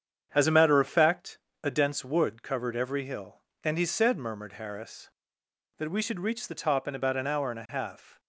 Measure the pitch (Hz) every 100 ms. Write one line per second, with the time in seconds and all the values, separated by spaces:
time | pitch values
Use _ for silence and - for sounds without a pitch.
0 | _ _ _ 147 143 160 160 143 135 -
1 | 156 175 - - _ _ 147 131 143 143
2 | 127 160 131 110 - 127 120 113 127 139
3 | 135 123 95 - _ _ 156 160 170 -
4 | 226 196 117 107 104 - 107 104 107 -
5 | - _ _ _ _ _ _ _ 156 202
6 | 208 185 202 233 - 165 160 139 - 135
7 | 131 131 135 151 135 113 107 135 107 -
8 | - -